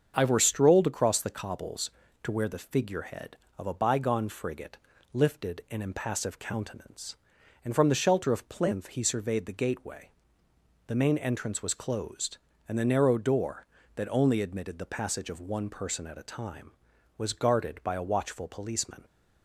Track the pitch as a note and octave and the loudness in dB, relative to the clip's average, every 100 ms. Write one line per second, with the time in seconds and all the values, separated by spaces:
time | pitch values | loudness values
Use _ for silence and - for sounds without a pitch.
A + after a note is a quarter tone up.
0 | _ - C3 A#2 - - C#3 F3+ E3 - | _ 0 4 6 4 6 8 8 6 2
1 | A#2 - G#2 - G2+ F2+ - - - _ | 2 2 -4 -6 -8 -6 -6 -6 -10 _
2 | _ _ - A2 G#2+ F2 - C3+ G#2+ F2+ | _ _ -4 -2 -2 -4 0 0 0 -6
3 | - - G1+ - _ - F#2+ F#2 A2 C3+ | -8 -12 -14 -18 _ -8 -6 0 2 4
4 | C3 A#2 G#2+ - F#2 D2+ C#2+ - _ _ | 2 0 0 -4 -8 -8 -12 -16 _ _
5 | _ B2 D3 - A2 G#2+ - A2 G2+ F#2+ | _ 2 2 2 -8 -8 -8 -6 -6 -6
6 | A2+ G#2 F#2+ - - A#2 G2+ - - - | -4 -4 -4 -6 -6 -6 -6 -10 -20 -16
7 | - - _ _ _ _ A#2+ A#2 D3+ C3 | -16 -16 _ _ _ _ -2 4 4 6
8 | - F#3 C#3+ A2+ - - F3 G2 - - | 4 4 4 0 -2 -2 -2 -2 -6 -4
9 | A#2 A#2 G#2+ A2+ F#2 F#2+ B2+ B2+ - - | -2 -2 -2 -2 -4 -4 -2 -2 -8 -16
10 | - _ _ _ _ _ _ _ - A#2 | -18 _ _ _ _ _ _ _ -4 2
11 | C#3 D3+ B2+ B2 A#2 G2+ G2+ - - A#2 | 4 2 0 -2 -4 -6 -8 -8 -4 -4
12 | E2 - - - _ _ - A2+ A#2+ C3 | -4 -8 -10 -10 _ _ -6 0 2 6
13 | C#3 A#2 A2 C3 E2+ - - _ _ - | 6 4 2 2 0 -6 -18 _ _ -8
14 | G#2 A#2+ C#3 A2+ G2 F#2+ F2+ E2+ F#2+ - | 0 2 4 2 -2 -6 -8 -10 -10 -6
15 | G2+ - F#2 E2+ F2+ G#2 G#2 - F#2+ - | -4 -4 -6 -10 -6 -4 -4 -6 -6 -6
16 | E2 - - - A2 D2+ F2 _ _ _ | -8 -14 -14 -10 -10 -10 -18 _ _ _
17 | _ - A2 - A#2+ A#2+ E2+ - - F#2 | _ -8 -6 0 2 4 0 -6 -4 -4
18 | F2+ G2+ - - F2 - G#2 A2+ - - | 0 0 -2 -10 -10 -10 -6 -6 -6 -10
19 | - _ _ _ | -20 _ _ _